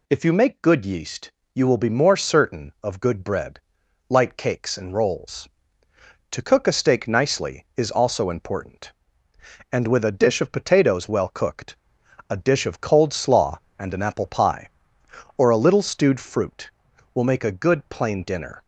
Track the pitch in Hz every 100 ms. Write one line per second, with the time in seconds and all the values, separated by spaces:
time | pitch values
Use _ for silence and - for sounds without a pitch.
0 | _ 139 165 175 262 - - 160 98 87
1 | 78 - - _ _ 127 131 120 117 113
2 | 170 190 - 160 127 82 73 _ 107 95
3 | 123 104 92 95 - - _ _ _ _
4 | _ 127 120 - 123 87 - - 92 98
5 | 104 82 - - - _ _ _ _ _
6 | - _ _ - - 262 202 - - 123
7 | - 113 143 - 73 67 _ - 107 -
8 | 123 - 95 85 - 95 - _ - _
9 | _ _ _ _ - - _ 127 113 123
10 | 107 98 123 - 147 - - 190 147 90
11 | 92 104 92 - 110 - - - _ _
12 | _ - _ 101 127 135 - 87 - 151
13 | 156 - - 117 71 82 _ - 98 92
14 | 104 - 98 - 101 - - _ _ _
15 | _ - - - 123 113 143 202 - -
16 | 143 127 - 123 90 - - _ _ _
17 | _ 127 123 127 110 92 165 170 _ -
18 | 117 98 90 90 64 -